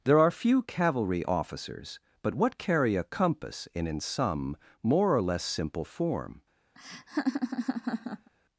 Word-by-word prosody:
There 145 +4 +8
are 160 +2 +8
few 245 +8 +3
cavalry 120 - 0
officers - - -4 0.2
but - - -1
what 235 +5 +2
carry 135 - +2
a 90 - 0
compass - - -1
in 85 -1 -2
in 75 -2 -4
some 70 -2 -2 0.3
more 175 - +5
or - - +4
less 90 -1 -1
simple 80 - -3
form. 170 -1 -4
125 Hz, 125 wpm, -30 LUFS, -, 0.3 s, There